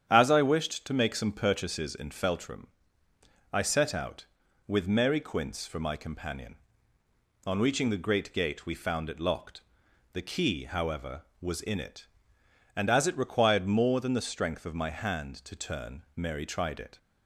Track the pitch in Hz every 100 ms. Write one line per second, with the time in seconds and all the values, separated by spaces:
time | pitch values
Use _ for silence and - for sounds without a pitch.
0 | _ 113 127 151 135 160 156 - - 135
1 | 113 - 107 - 104 95 87 - 76 -
2 | 73 - 92 85 - 53 50 _ _ _
3 | _ _ _ _ _ 101 98 143 147 87
4 | 64 - - _ _ _ - 101 90 107
5 | 127 151 151 95 69 - - 82 78 76
6 | 80 76 78 67 58 - _ _ _ _
7 | _ _ _ _ - 95 123 139 127 101
8 | 90 101 - 98 82 71 - 80 90 82
9 | 80 73 87 82 - - _ _ _ _
10 | _ 92 - - 160 76 64 90 82 76
11 | 65 69 _ _ 90 82 - 101 57 -
12 | - _ _ _ _ _ _ - 101 123
13 | 160 180 127 - 110 104 92 107 123 127
14 | 127 123 - - 87 76 87 82 80 78
15 | 104 85 69 65 - - - 78 58 67
16 | - - 85 76 76 - 82 67 - -
17 | _ _